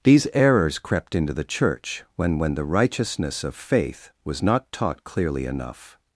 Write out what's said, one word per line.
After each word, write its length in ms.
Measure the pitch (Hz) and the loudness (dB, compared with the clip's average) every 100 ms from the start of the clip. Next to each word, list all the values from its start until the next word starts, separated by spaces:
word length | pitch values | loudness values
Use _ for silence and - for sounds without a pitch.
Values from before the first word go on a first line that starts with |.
These 240 | - 143 - | 8 6 6
errors 460 | - 135 123 80 - | 2 4 4 2 -2
crept 340 | - 87 - | -2 -4 -2
into 180 | 92 73 | -2 -2
the 120 | 73 | -4
Church 600 | 71 - 120 62 - - - | -6 0 0 0 -10 -14 -12
when 240 | - 87 80 | -4 -2 0
when 160 | 78 | 0
the 80 | 73 | -2
righteousness 800 | 73 90 127 - 113 - 76 - | -2 0 0 -2 -6 -4 -6 -6
of 100 | 71 | -10
faith 560 | - - 170 69 - - _ | -10 -2 -2 -2 -10 -20 _
was 160 | - 71 | -10 -2
not 300 | 95 127 _ | 0 0 _
taught 320 | - 101 - | -4 -4 -4
clearly 420 | - - 85 69 | -8 -4 -2 -2
enough. 540 | 64 67 62 - - - _ | -4 -6 -8 -14 -20 -20 _